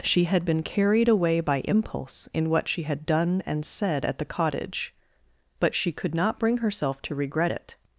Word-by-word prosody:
She 175 Hz, -, +4 dB
had 175 Hz, 0 st, +1 dB
been 160 Hz, -2 st, +1 dB
carried 210 Hz, +6 st, +3 dB
away 170 Hz, -7 st, +4 dB
by 140 Hz, -4 st, 0 dB
impulse 210 Hz, -9 st, -2 dB
in 160 Hz, 0 st, 0 dB
what 160 Hz, 0 st, +1 dB
she 170 Hz, -, -1 dB
had 150 Hz, 0 st, -4 dB
done 170 Hz, +4 st, +1 dB
and 150 Hz, 0 st, -3 dB
said 160 Hz, -7 st, +1 dB
at -, -, -2 dB
the -, -, -4 dB
cottage, -, -, -3 dB, 0.7 s
but -, -, +2 dB
she 175 Hz, -1 st, +1 dB
could 165 Hz, -, -5 dB
not 180 Hz, +7 st, +1 dB
bring 230 Hz, +2 st, +2 dB
herself 175 Hz, -, -1 dB
to 150 Hz, -, -5 dB
regret 150 Hz, +5 st, 0 dB
it. 470 Hz, -1 st, -9 dB
170 Hz, 195 wpm, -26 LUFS, 155-200 Hz, 0.7 s, She